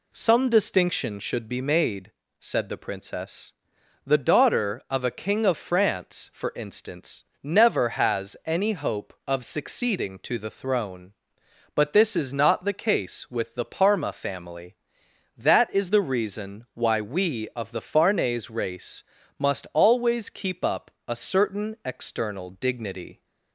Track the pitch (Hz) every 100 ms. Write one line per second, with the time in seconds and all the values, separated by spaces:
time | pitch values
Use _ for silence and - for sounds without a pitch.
0 | _ - - 240 262 220 - 190 180 -
1 | 117 101 - 120 110 123 135 160 135 98
2 | 95 _ _ _ - 113 104 101 - 98
3 | - 92 95 - - _ _ _ _ _
4 | - 147 131 202 262 123 104 117 _ 135
5 | 123 - 196 214 214 165 - 175 196 92
6 | - - - - 123 - 104 - - 90
7 | - - _ _ 143 185 233 151 120 135
8 | 117 101 98 - - 165 214 180 139 107
9 | - _ - 135 120 156 - - 240 180
10 | 101 95 - 120 104 - 135 127 104 92
11 | 92 _ _ _ _ _ _ - 147 208
12 | 220 180 135 139 151 180 185 196 226 151
13 | 95 - - 120 113 - 117 - 196 196
14 | 110 - 107 92 87 85 90 _ _ _
15 | _ _ _ - 123 190 240 196 180 208
16 | 160 127 110 113 98 101 - - 117 110
17 | 107 151 190 120 107 - 110 113 - 151
18 | 175 202 127 120 113 110 98 90 - -
19 | _ _ _ _ 143 135 - 151 202 240
20 | 240 240 208 - 190 175 117 92 _ _
21 | - 120 - 190 202 196 214 214 131 -
22 | - - 110 98 92 92 127 127 107 95
23 | 87 - _ _ _